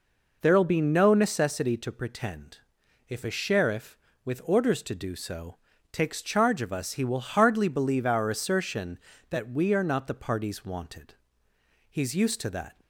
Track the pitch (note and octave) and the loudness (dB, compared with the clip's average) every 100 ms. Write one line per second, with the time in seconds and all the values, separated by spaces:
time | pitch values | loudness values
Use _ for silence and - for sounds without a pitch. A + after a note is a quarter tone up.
0 | _ _ _ _ D#3 F#3+ F3 E3+ D3+ D#3+ | _ _ _ _ 4 6 4 2 4 6
1 | G3+ G#3 G#3 - D3 - B2+ A#2 A#2 - | 6 6 2 2 0 0 0 0 -4 -8
2 | B2 - A2 D#2 D2 - _ _ _ _ | -10 -6 -8 -8 -16 -20 _ _ _ _
3 | _ A#2+ A#2 - - G3+ C#3+ G#2+ - _ | _ -8 -6 -6 0 2 2 0 -8 _
4 | _ _ C3 B2+ - G#3 B3 E3 - F#2+ | _ _ -8 -6 2 2 2 0 -4 -8
5 | F#2+ F2 - E2+ E2 - _ _ _ - | -6 -8 -8 -10 -10 -16 _ _ _ -4
6 | D#3+ - - G#3 A#3 F#3 G#2 F#2 F2+ - | -4 -4 -2 2 2 2 -2 -4 -6 -4
7 | B2+ B2+ B2 - A3+ A3 G3+ C#3+ C3+ C3+ | -2 -2 -2 4 4 4 0 0 0 0
8 | A#2+ A2+ G#2+ G#2+ - F#3+ - A2 F2+ F2 | 2 0 0 -2 0 -2 -2 -6 -8 -10
9 | - - _ B2 A2+ B2+ F#3+ G3+ F3+ C3+ | -16 -20 _ -6 -4 -2 0 2 0 -2
10 | C3 B2 - A2 G#2+ G2 G2 F2+ E2+ - | -4 -8 -2 -2 -2 -6 -8 -8 -10 -16
11 | D2+ _ _ _ _ _ _ _ _ - | -20 _ _ _ _ _ _ _ _ -4
12 | C3 D#3 A3 - A2 F2+ D#2+ _ | -2 0 0 0 -6 -6 -10 _